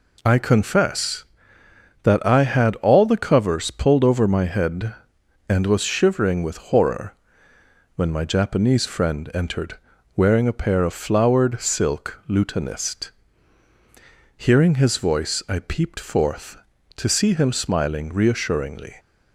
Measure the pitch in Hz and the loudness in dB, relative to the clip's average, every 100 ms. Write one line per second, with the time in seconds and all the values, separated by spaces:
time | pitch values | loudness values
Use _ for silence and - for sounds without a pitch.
0 | _ _ 113 123 - 113 - 202 180 - | _ _ 2 2 4 2 4 0 0 -4
1 | - - _ _ _ _ _ _ _ _ | -8 -8 _ _ _ _ _ _ _ _
2 | - 101 101 127 135 127 117 104 104 147 | 0 2 4 2 2 2 0 0 4 4
3 | 220 220 - 139 104 82 - - 139 143 | 4 0 2 2 2 -2 -4 -2 2 4
4 | 127 123 104 95 90 101 85 85 110 - | 4 2 2 2 0 -2 -2 -4 -8 -10
5 | _ _ _ _ - 95 95 104 - - | _ _ _ _ -2 0 2 0 0 0
6 | 185 190 101 90 80 - - 123 76 58 | 0 2 -2 0 -4 -8 0 2 2 -2
7 | - _ _ _ _ _ _ _ _ - | -12 _ _ _ _ _ _ _ _ -4
8 | 85 78 82 95 101 95 113 131 - - | -2 -2 -2 -2 0 0 2 2 -2 -2
9 | 82 76 78 90 87 - 80 - _ _ | -2 -2 -6 -6 -6 -6 -10 -14 _ _
10 | _ - 95 113 120 113 - 92 87 - | _ 0 2 4 0 -2 -2 0 0 -4
11 | - 104 117 127 127 120 - - 78 73 | -2 0 2 2 0 -2 -6 -2 -2 -2
12 | - - - 98 101 - 71 - - - | -10 -16 -2 -2 0 -4 -8 -8 -10 -10
13 | - _ _ _ _ _ _ _ _ _ | -16 _ _ _ _ _ _ _ _ _
14 | - _ _ _ - 127 170 135 135 - | -20 _ _ _ 2 4 4 4 2 0
15 | 90 76 80 - - 90 - - - - | -2 -2 -2 -8 -6 -8 -4 -4 -4 -6
16 | - - 73 - - - _ _ _ - | -4 -2 -2 -4 -16 -20 _ _ _ -8
17 | - - 208 165 135 - - 87 73 76 | -4 0 0 2 0 -2 -4 -2 -2 -4
18 | 80 92 110 120 - 80 69 - - - | -6 0 0 0 -4 -4 -4 -12 -18 -20
19 | _ _ _ | _ _ _